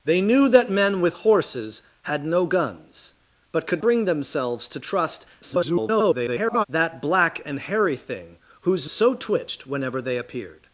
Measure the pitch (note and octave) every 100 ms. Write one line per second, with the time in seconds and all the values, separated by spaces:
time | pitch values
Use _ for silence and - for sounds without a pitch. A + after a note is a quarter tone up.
0 | C#3+ F3+ G3 C4 C#4 B3 A#3+ G3 G3+ G3
1 | F3 - - G#3+ - B2+ A2 - _ _
2 | - D3 D3+ F3 F3 F3+ C3+ E2+ - -
3 | - _ _ _ _ E3 - E3 A3 A#3+
4 | G3 D#3 C#3 D3 B2 A#2+ - C#3 - F#3+
5 | D#3+ - - - - F3+ E3+ E3+ A3 A3
6 | G3+ C3 A#2+ A#2+ A3+ A3+ G#3 D#3+ E3 C3
7 | C#3+ F#3 E3+ - D3+ C#3 - G#3 F#3+ C3
8 | - G#2 E2+ E2+ _ - F3+ F#3 - -
9 | A#3 B3+ - F#3 - - C3 C#3 C3 B2+
10 | B2+ B2 A#2 B2+ F#2 D#2 _